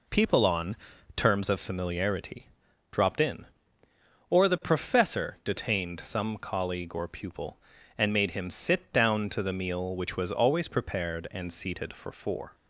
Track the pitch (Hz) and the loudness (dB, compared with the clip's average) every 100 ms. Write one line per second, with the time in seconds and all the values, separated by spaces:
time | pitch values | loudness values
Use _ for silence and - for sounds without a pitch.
0 | _ - 220 143 101 85 82 110 - - | _ 0 4 6 6 4 -2 -6 -12 -20
1 | - - 117 101 98 98 - 90 90 87 | -10 2 4 4 2 0 -2 -4 -2 0
2 | 98 95 - - - _ _ _ _ - | 0 -2 -6 -16 -18 _ _ _ _ 2
3 | 95 - 151 87 - _ _ _ _ _ | 2 4 -2 -2 -14 _ _ _ _ _
4 | _ _ _ 175 190 170 - 160 - 254 | _ _ _ 4 4 2 2 0 4 4
5 | 202 - 80 - - 95 - 104 87 87 | 4 0 -4 -4 -4 -4 -2 -2 -2 -8
6 | - 107 107 107 - 95 92 90 87 85 | -4 -2 -2 -4 -4 -2 -2 -4 -6 -6
7 | 85 - 95 - 80 - _ - - - | -6 -8 -10 -6 -8 -10 _ -20 -18 0
8 | 104 104 101 101 90 - - 180 _ 131 | 2 2 0 -2 -2 -2 2 0 _ 2
9 | 113 107 104 - 95 95 92 90 92 92 | 4 2 -2 -2 -2 -2 -2 -2 -2 -4
10 | 87 - 90 - 120 165 170 135 - 98 | -4 -4 -4 2 4 4 0 -2 -2 -4
11 | 85 82 82 98 90 - 95 85 82 - | -2 -4 -6 -6 -6 -4 -4 -4 -8 -8
12 | - - 104 73 - _ | -12 -8 -6 -6 -8 _